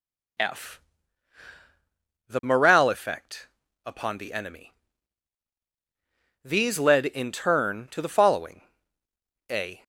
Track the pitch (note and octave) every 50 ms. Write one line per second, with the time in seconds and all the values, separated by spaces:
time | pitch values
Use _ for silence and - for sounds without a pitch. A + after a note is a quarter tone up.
0 | _ _ _ _ _ _ _ - G#2+ G2 - - - - - _ _ _ _ _
1 | _ _ _ _ _ _ _ - - - - - _ _ _ _ _ _ _ _
2 | _ _ _ _ _ _ A2+ B2+ - B2+ C3 B2+ C#3+ E3 F#3 E3 C#3 B2 G2+ -
3 | - - E2+ - _ _ - - - _ _ _ _ _ _ _ _ A#2 - -
4 | - A2 G#2 G2 G2+ - - G#2+ G#2 F2+ E2+ D#2+ - - _ _ _ _ _ _
5 | _ _ _ _ _ _ _ _ _ _ _ _ _ _ _ _ _ _ _ _
6 | _ _ _ _ _ _ _ _ _ C3 D#3+ G3+ A3+ A#3+ G#3 D#3 C#3+ D3 D3 C3+
7 | C3 D3 - C3+ B2+ B2 A2 - - F3+ E3+ D3+ A#2 G#2 G2+ G#2+ - - - -
8 | D#3 D#3 - - G#3 G3+ C#3+ F2+ E2 D#2+ - F2 _ _ _ _ _ _ _ _
9 | _ _ _ _ _ _ _ _ _ _ B2 G#2+ F2+ F2 F#2 - _